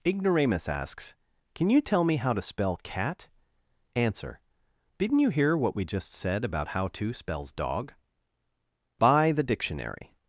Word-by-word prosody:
Ignoramus 170 - +2
asks: 70 -3 -5 0.4
Can 170 +4 +1
you 270 +6 +8
tell 205 -11 +2
me 165 -1 +3
how 130 -3 0
to 100 - -2
spell 95 -1 -3
"cat"? - - -5 0.7
Answer: 120 -4 -1 0.6
Didn't 220 +10 +3
you 285 -3 +5
hear 150 -4 +3
what 135 -8 0
we 100 -3 -2
just 80 - -6
said - - -2
about - - -3
how 95 +1 -2
to 105 +5 -5
spells 70 - -7
"dog"? - - -4 1.1
Buy 155 +3 +7
the 150 -1 +1
Dictionary. 115 -5 -4
140 Hz, 150 wpm, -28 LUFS, -, 1.1 s, you